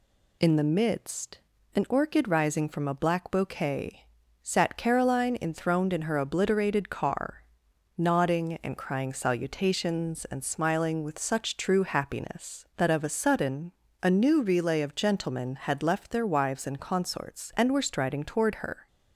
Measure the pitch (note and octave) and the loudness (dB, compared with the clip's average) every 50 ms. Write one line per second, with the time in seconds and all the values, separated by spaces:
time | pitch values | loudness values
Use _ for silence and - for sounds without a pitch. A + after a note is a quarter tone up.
0 | _ _ _ _ _ _ _ _ - E3+ D#3 D3+ D3 D3+ D#3 F#3+ A#3 A3+ - - | _ _ _ _ _ _ _ _ 4 4 6 4 4 2 2 2 2 2 0 -2
1 | _ - - - - _ - _ _ _ _ _ _ _ _ G3 G3 - A#3+ C4+ | _ -10 -10 -10 -12 _ -16 _ _ _ _ _ _ _ _ -2 0 2 2 0
2 | D4+ D4+ - D#4 - G3+ E3 D#3+ D3+ D3+ D3 E3 D3+ D3+ - D#3+ D3 C#3 C3+ C3+ | 0 2 0 0 2 2 2 2 2 2 0 -2 -2 -2 -2 -4 -4 -4 -2 0
3 | - D#3+ E3+ F3+ _ - - F#3+ F#3+ - - - E3+ C#3+ C#3 C3+ - - - - | 0 0 0 0 _ -2 -2 -2 -2 -2 -2 -4 -2 -2 -2 -4 -6 -8 -10 -14
4 | _ _ _ _ _ _ _ _ _ - - G3 E3+ - - - - A#3 A#3+ B3+ | _ _ _ _ _ _ _ _ _ 0 2 2 2 2 0 -2 0 2 2 4
5 | B3+ B3+ B3+ B3 B3 B3 B3 - - E3 D#3 - - F3+ F3 F3+ F#3+ F#3+ F#3 D#3+ | 4 2 2 2 0 -2 -2 -2 -4 -6 -6 -4 -2 0 2 2 2 0 0 -2
6 | D#3 D#3+ D#3 C#3+ C#3 C#3+ D#3 E3+ G3+ G#3+ G#3+ G#3 G#3 G#3 G#3 G#3 F#3 - - - | -2 0 0 0 0 0 2 2 2 2 2 2 2 2 0 0 -2 -2 -6 -2
7 | D3+ C#3+ - - - - - - _ _ _ _ _ _ _ _ _ _ _ - | -2 0 0 -2 -6 -8 -10 -14 _ _ _ _ _ _ _ _ _ _ _ 0
8 | E3 E3+ E3+ F3 F3 F3 F3 E3+ E3 E3 E3 D3+ - C#3+ - - - - C#3+ C3+ | 2 4 4 4 4 4 2 0 0 -4 -6 -6 -6 -8 -8 -8 -6 -6 -4 -4
9 | C3+ C3 C3+ - - C3 B2 A#2 C3 C3 - - F#3+ F#3+ F#3+ - - F3 E3+ E3 | -4 -4 -6 -2 0 0 0 0 -2 -8 -4 0 0 0 0 0 -2 -2 -2 0
10 | E3 E3 D#3+ - - - - C3+ - - - - D#3+ D#3+ D#3+ D#3+ E3 D#3+ D#3+ D#3+ | -2 -4 -6 -8 -8 -8 -8 -8 -6 -6 -4 0 0 2 2 2 0 0 0 -2
11 | D3+ D3+ D#3 - - - A3+ A3+ - - - - - - F#3+ G3 F#3+ - - C#3+ | -4 -6 -6 -6 -2 -2 -2 -2 -2 -4 -6 -4 0 2 2 2 2 2 0 -2
12 | C#3 - - A#2 - - - - - - - - - _ _ - F3+ E3 D#3+ D#3 | 0 0 -6 -8 -8 -8 -12 -14 -14 -16 -16 -18 -20 _ _ 0 2 2 2 2
13 | D#3 D3+ - - - C#4+ C#4 - D3 C3+ C3+ C#3+ E3 F3 _ _ _ _ _ _ | 0 -4 -4 0 2 2 2 2 2 -2 -2 -4 -8 -12 _ _ _ _ _ _
14 | - F#3 F#3 G3 A3+ C#4+ D#4+ D#4 A#3+ F#3+ F3+ F3 E3 E3+ D#3+ D#3 D3 C#3 - - | 2 4 4 6 6 6 4 4 4 4 2 2 2 2 2 2 0 -2 -2 0
15 | - G#3 G3+ F#3+ - D3 B2+ B2 B2 B2+ C3 - - - C#3 C#3+ D#3 D#3 F3+ - | 2 2 2 2 -2 -4 -4 -4 -6 -6 -8 -6 -2 -2 -2 0 2 0 0 0
16 | - - - A#3 A#3 G#3 D#3+ C#3+ C#3 C3+ C3+ - - C#3+ C3+ C#3 - - F#3+ F3+ | -4 -6 -4 -2 0 0 2 2 2 0 -2 -4 -6 -6 -6 -6 -4 -2 -2 -2
17 | F3+ - - - - - - - - - - - A#3 B3+ C4+ C#4+ B3+ - - - | -2 -2 -6 -8 -10 -10 -12 -14 -16 -6 0 2 2 2 2 0 -2 -2 -2 -2
18 | C3+ C3 C#3+ C#3 D#3+ - - A3+ A3 A3 G#3 - - - - - - _ _ _ | -2 -2 -2 -4 -6 -4 -2 0 0 0 0 -2 -8 -8 -10 -12 -14 _ _ _
19 | _ _ _ | _ _ _